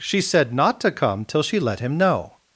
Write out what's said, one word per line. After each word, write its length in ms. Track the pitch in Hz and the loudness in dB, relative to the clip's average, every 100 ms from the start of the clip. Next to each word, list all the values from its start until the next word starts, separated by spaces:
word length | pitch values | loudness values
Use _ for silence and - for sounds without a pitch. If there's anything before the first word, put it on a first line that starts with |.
She 160 | - 202 | -2 -2
said 320 | 180 170 127 | 2 2 2
not 300 | 123 170 247 | 2 0 2
to 100 | 220 | -2
come 340 | - 123 101 | 0 0 0
till 180 | 110 151 | -2 -2
she 160 | 147 214 | 0 0
let 200 | 123 98 | -2 -2
him 160 | 123 | -4
know." 420 | 156 185 120 82 _ _ | 0 2 2 -4 _ _